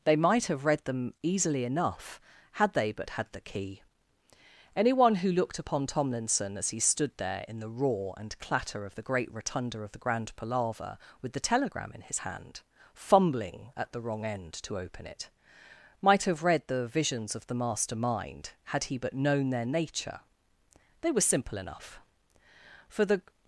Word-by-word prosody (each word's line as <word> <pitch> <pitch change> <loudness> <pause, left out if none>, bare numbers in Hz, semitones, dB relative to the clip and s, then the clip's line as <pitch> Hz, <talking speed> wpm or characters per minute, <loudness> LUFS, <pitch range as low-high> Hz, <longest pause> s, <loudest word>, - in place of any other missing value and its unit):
They 155 -1 +7
might 170 +9 +5
have 155 -6 -2
read 150 -1 +3
them 125 -2 -3
easily 165 -6 +2
enough, 135 +9 -2 0.3
had 210 -1 +3
they 105 - +2
but - - -9
had - - -4
the - - -13
key. 95 -1 -9 0.9
Anyone 240 +2 +7
who 195 0 +1
looked 180 -1 0
upon 150 -4 -2
Tomlinson 115 -8 0
as - - +1
he 110 - -6
stood 145 +4 +5
there 95 +1 -4
in 110 +1 -10
the 110 0 -9
roar 115 -6 -1
and 105 +1 -11
clatter 100 0 -3
of 100 0 -14
the - - -9
great 125 0 -1
rotunda 115 +1 -4
of 105 -1 -10
the - - -16
Grand 115 -3 -2
Palaver 115 -1 -3 0.2
with 130 -3 -8
the 140 - -5
telegram 245 +3 +1
in - - -16
his - - -3
hand, - - -8 0.3
fumbling 125 - +3
at - - -6
the 120 - -6
wrong 110 -2 -5
end 95 -7 -7
to 95 +5 -7
open 90 -1 -11
it, - - -11 0.7
might 200 0 +7
have 175 -4 0
read 170 -3 +5
the 125 -2 -1
visions 125 -5 -1
of 115 - -11
the 125 - -5
master 120 -1 0
mind 105 - -3
had - - -1
he 135 - -4
but 125 - -5
known 140 0 +2
their 120 -2 -1
nature. 160 +5 -3 0.8
They 335 - +1
were - - +2
simple - - +4
enough. - - -11 0.9
For 210 - +2
the 205 -3 +3
125 Hz, 180 wpm, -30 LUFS, 110-160 Hz, 0.9 s, They